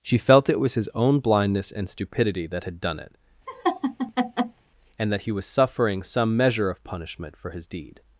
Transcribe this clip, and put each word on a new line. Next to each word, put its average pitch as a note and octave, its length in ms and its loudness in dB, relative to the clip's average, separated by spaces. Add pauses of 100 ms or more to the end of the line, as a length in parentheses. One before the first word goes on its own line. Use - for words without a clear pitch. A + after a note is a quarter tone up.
She - 160 0
felt C3+ 320 6
it D#3+ 100 2
was C3 140 0
his G#2+ 220 -2
own C3 240 4
blindness G2+ 520 2
and G2 180 -6
stupidity F#2+ 580 -2
that F2 160 -6
had F2 180 -10
done D#2+ 180 -4
it, - 180 -18 (1800)
and G#2+ 140 0
that G2+ 100 -2
he - 100 -6
was G2 160 -4
suffering A2 560 0
some A2+ 340 0
measure A2 320 2
of - 140 -8
punishment - 540 -12
for E2+ 140 -12
his E2 160 -12
deed. D#2 340 -14 (180)